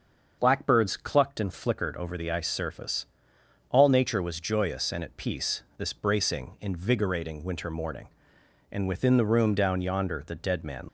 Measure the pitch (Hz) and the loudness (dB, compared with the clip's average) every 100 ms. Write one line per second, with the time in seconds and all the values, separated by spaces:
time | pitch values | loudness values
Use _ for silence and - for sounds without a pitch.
0 | _ _ _ _ 123 135 - 120 104 - | _ _ _ _ 2 4 4 4 4 -2
1 | - 147 135 - 98 - 120 113 82 - | 2 2 2 0 -4 -2 -2 -2 -4 -4
2 | 87 87 82 85 - - 85 - - - | -6 -4 -2 -2 -4 -4 -4 -6 -8 -8
3 | - _ _ _ _ _ _ 127 143 131 | -8 _ _ _ _ _ _ 6 6 6
4 | 127 107 87 82 - 107 95 65 - 87 | 2 0 -2 -6 -2 0 0 -2 -6 -4
5 | 82 - 120 73 - - _ - 98 - | -6 -6 -6 -4 -6 -6 _ -8 -8 -2
6 | 104 104 - 73 64 - 101 87 95 120 | 0 0 0 -4 -8 -8 -6 -4 0 0
7 | 98 87 80 76 85 85 85 80 80 64 | 0 -2 -4 -6 -6 -6 -4 -4 -6 -8
8 | - _ _ _ _ _ _ 101 95 90 | -14 _ _ _ _ _ _ -4 -2 2
9 | 127 127 107 117 110 101 95 92 90 98 | 4 4 4 4 4 4 2 2 0 0
10 | 95 78 78 82 95 87 80 65 - | 0 -4 -6 -6 -2 -2 -4 -10 -10